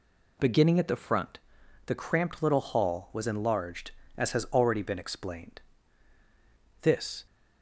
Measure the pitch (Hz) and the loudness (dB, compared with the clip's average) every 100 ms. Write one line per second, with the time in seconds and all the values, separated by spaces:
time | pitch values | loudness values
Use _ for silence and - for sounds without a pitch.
0 | _ _ _ _ 135 110 156 170 175 120 | _ _ _ _ 2 6 6 6 2 -4
1 | - 107 82 - _ - - - - 127 | 0 -2 -2 -12 _ -20 -20 -20 -8 -6
2 | - 165 170 - 156 139 - 120 95 87 | -2 -2 -2 -2 2 2 0 0 0 -2
3 | 92 110 110 104 110 107 87 87 - - | -6 -6 -4 -2 0 0 -2 -10 -14 -18
4 | - - 120 120 - 131 120 107 95 92 | -20 -6 -2 -2 0 2 4 2 -2 -6
5 | - - 95 85 85 - - _ _ _ | -6 -10 -10 -10 -14 -20 -20 _ _ _
6 | _ _ _ _ _ _ _ _ 160 147 | _ _ _ _ _ _ _ _ 2 2
7 | - - - _ _ _ | -2 -12 -16 _ _ _